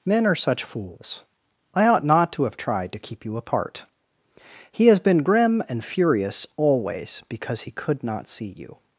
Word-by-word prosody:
"Men 215 Hz, +4 st, +2 dB
are 195 Hz, -4 st, +4 dB
such 130 Hz, -4 st, 0 dB
fools. 95 Hz, -7 st, -9 dB, 0.5 s
I 205 Hz, +4 st, +5 dB
ought 230 Hz, -8 st, +5 dB
not 160 Hz, +3 st, +4 dB
to 140 Hz, -, -1 dB
have 115 Hz, -, -6 dB
tried 90 Hz, -1 st, -4 dB
to 105 Hz, -, -11 dB
keep 115 Hz, +2 st, -14 dB
you 110 Hz, 0 st, -7 dB
apart. 115 Hz, -, -5 dB, 0.9 s
He 230 Hz, -, +3 dB
has 215 Hz, -4 st, +9 dB
been 180 Hz, -6 st, +3 dB
grim 225 Hz, +6 st, +3 dB
and 115 Hz, -3 st, -6 dB
furious 110 Hz, -, 0 dB
always 145 Hz, -5 st, -1 dB
because -, -, -5 dB
he -, -, -10 dB
could 145 Hz, -3 st, -4 dB
not 110 Hz, -3 st, -6 dB
see 105 Hz, -5 st, -3 dB
you. -, -, -18 dB
150 Hz, 180 wpm, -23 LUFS, -, 0.9 s, has